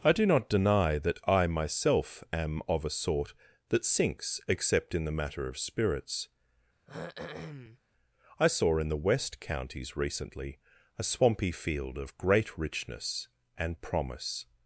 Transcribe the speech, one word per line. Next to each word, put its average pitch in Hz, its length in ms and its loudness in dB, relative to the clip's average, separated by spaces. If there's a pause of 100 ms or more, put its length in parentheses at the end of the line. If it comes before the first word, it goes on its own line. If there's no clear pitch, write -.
I 160 100 6
do 220 120 4
not 156 240 4
deny 98 480 4
that 73 300 -2
I 95 180 6
myself 82 760 0 (100)
am 78 340 -2
of 78 180 0
a 76 40 -2
sort 73 440 -2 (360)
that - 160 0
sinks - 600 -2
except - 480 0
in 80 100 0
the 78 60 -2
matter 73 360 -4
of 64 120 -8
spirits. - 680 -4 (2000)
I 160 80 6
saw 82 320 4
in 78 80 0
the 78 100 0
west 98 420 0
counties 65 560 -6
recently 71 600 -4 (400)
a - 60 -6
swampy 107 480 2
field 67 460 -4
of 67 200 -10
great 101 400 2
richness - 720 -8 (280)
and 82 260 -4
promise. - 680 -4 (180)